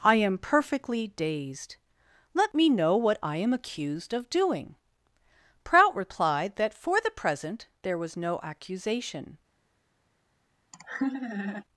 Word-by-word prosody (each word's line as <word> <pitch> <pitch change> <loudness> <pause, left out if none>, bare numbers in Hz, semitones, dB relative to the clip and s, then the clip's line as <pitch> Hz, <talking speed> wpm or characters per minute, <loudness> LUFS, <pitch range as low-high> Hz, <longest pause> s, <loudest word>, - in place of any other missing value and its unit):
"I 220 +1 +8
am 200 -4 +2
perfectly 275 -5 0
dazed. 150 -7 -6 0.6
Let 405 +3 +2
me 320 +1 +6
know 180 - +4
what 215 -2 +2
I 150 0 -3
am 225 +8 +1
accused 160 - -6
of 245 +1 -4
doing." 370 +2 0 0.9
Prout 375 +3 +8
replied 185 0 -1
that 215 0 0
for 355 - +1
the 445 -1 -1
present 160 - -4 0.2
there 180 -2 -2
was 165 0 -7
no 170 0 -3
accusation. 185 +10 -7
210 Hz, 115 wpm, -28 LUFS, 165-250 Hz, 0.9 s, I